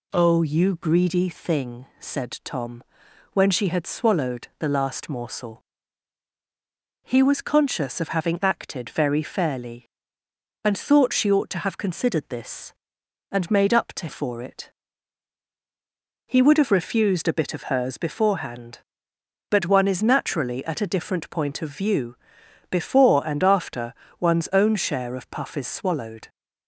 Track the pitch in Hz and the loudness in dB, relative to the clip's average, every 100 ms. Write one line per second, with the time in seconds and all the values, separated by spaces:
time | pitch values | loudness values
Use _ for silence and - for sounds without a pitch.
0 | _ 185 170 170 160 151 190 180 160 175 | _ 2 4 4 2 2 2 0 2 2
1 | 180 175 185 - - 151 123 120 131 _ | 4 0 -2 -4 -2 -2 -2 -10 -16 _
2 | - - 120 - - 131 120 120 - _ | -8 -6 -6 -10 -8 -6 -6 -10 -18 _
3 | _ _ _ 196 196 - 196 180 - - | _ _ _ 2 2 2 0 -2 -4 -2
4 | 226 180 127 123 - _ 151 143 135 - | 0 2 -2 -6 -10 _ -2 0 -2 -6
5 | - 127 120 - 117 113 _ _ _ _ | -8 -8 -8 -10 -12 -14 _ _ _ _
6 | _ _ _ _ _ _ _ _ _ _ | _ _ _ _ _ _ _ _ _ _
7 | _ 262 269 277 - 302 285 - 135 - | _ 2 4 2 2 2 2 -2 -4 -4
8 | 160 165 170 170 190 - - 131 120 - | -2 -2 -2 0 -2 -2 -8 -10 -6 0
9 | 147 147 156 - 165 131 120 120 _ _ | 2 2 -2 -2 -2 -2 -8 -12 _ _
10 | _ _ _ _ _ _ 208 202 - 294 | _ _ _ _ _ _ -2 -2 4 4
11 | 269 - 208 196 - 170 196 - 190 - | 4 0 2 2 0 -6 -6 -4 -6 -2
12 | 247 165 - 120 - - - _ _ _ | 0 -2 -4 -10 -10 -16 -18 _ _ _
13 | _ _ _ 196 170 208 196 - - - | _ _ _ -4 2 2 4 2 -2 -10
14 | 160 - 131 117 123 - - _ _ _ | -12 -6 -6 -6 -10 -14 -20 _ _ _
15 | _ _ _ _ _ _ _ _ _ _ | _ _ _ _ _ _ _ _ _ _
16 | _ _ _ 254 254 302 285 190 - 226 | _ _ _ 4 6 6 4 2 2 2
17 | 214 180 - 156 147 139 - 131 127 - | 2 2 0 0 -2 -6 -2 -2 -2 -4
18 | 165 - 214 185 123 123 120 - _ _ | -8 0 0 0 -6 -10 -16 -20 _ _
19 | _ _ _ _ _ 208 180 196 196 180 | _ _ _ _ _ 0 4 4 4 2
20 | 220 269 - 170 127 123 147 151 190 180 | 2 2 0 -4 -4 -4 -6 -4 -2 -2
21 | - 180 - - 147 139 151 139 196 185 | -2 -6 -4 -4 -4 -4 -10 -4 -2 -2
22 | 120 120 _ _ _ _ _ 180 - 269 | -4 -12 _ _ _ _ _ -4 2 6
23 | 254 147 160 147 185 196 - 131 117 - | 6 6 2 2 4 2 0 -6 -6 -8
24 | - _ 170 170 - 190 214 214 - 139 | -20 _ 2 2 2 2 2 0 -2 -4
25 | 123 123 - - - 147 127 - 190 156 | -4 -8 -8 -10 -6 -8 -8 -6 -4 -2
26 | 113 113 - _ _ _ | -6 -12 -18 _ _ _